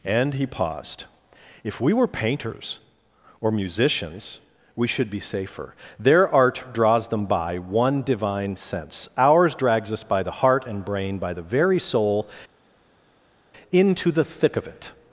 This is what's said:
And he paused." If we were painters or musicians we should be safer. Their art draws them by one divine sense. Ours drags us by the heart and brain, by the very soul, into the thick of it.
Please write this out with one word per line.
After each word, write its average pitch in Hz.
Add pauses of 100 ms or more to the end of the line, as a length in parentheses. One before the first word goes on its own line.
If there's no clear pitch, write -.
And 120
he 135
paused." 78 (580)
If -
we 139
were 247
painters - (600)
or 110
musicians 98 (360)
we 117
should 117
be 101
safer. 95 (240)
Their 156
art 127 (100)
draws 113
them 107
by 90
one 117
divine 101
sense. -
Ours 156
drags 113
us 107
by 98
the 87
heart 131
and 104
brain, 98
by 90
the 87
very 147
soul, 107 (1400)
into 180
the 151
thick -
of -
it. - (220)